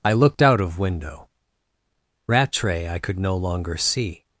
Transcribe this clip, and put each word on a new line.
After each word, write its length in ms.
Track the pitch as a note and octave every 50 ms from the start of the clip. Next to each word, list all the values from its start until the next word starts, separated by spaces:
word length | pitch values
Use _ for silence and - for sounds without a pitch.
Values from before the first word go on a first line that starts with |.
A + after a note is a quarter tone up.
| -
I 100 | G#2+ A2
looked 280 | A#2 C#3 D3 - -
out 180 | D3 C#3 B2+ G#2
of 200 | F#2+ F2 E2 F2+
window. 500 | G2 F#2 F2+ E2 D#2+ D2+ D#2 - - _ _ _ _ _ _ _ _ _ _ _ _ _ _ _ _ _ _ _ _
Rattray 640 | - A#2 B2+ C#3 C#3 - - - G2+ F2 E2 E2+ E2+
I 80 | E2+
could 220 | F2 - - F#2+ F#2
no 180 | F#2+ F#2+ F#2
longer 400 | F#2 F2+ F2+ F2 F2+ E2+ E2 E2
see. 480 | E2 - - - C3 A#2 F#2 D#2+ _ _ _ _ _